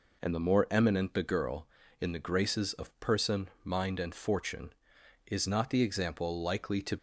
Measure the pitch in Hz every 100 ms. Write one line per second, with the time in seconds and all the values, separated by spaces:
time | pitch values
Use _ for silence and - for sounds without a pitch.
0 | _ _ 87 85 87 98 - 107 113 95
1 | 95 - 87 90 65 73 - _ - _
2 | 90 82 82 92 101 110 98 - - _
3 | - 104 - 101 92 - 92 90 95 92
4 | 87 - - 95 - 67 71 _ _ _
5 | - _ - 98 95 104 123 127 117 95
6 | 87 80 85 85 85 98 - 101 - 95